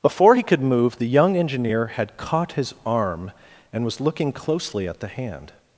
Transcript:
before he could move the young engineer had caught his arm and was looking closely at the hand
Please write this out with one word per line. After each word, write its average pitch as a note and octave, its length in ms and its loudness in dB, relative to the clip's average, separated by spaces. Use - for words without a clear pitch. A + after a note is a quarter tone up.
before F#3+ 340 6
he B3 100 4
could D#3+ 180 2
move B2 360 2
the A#2+ 100 -2
young D#3 300 4
engineer A#2+ 500 -2
had G#2+ 300 -6
caught E3 360 -4
his C3+ 220 -6
arm G2+ 460 -2
and A2+ 100 -4
was A2+ 160 -4
looking D3 320 -2
closely B2 560 -6
at E2+ 140 -10
the G#2+ 80 -8
hand E2+ 440 -12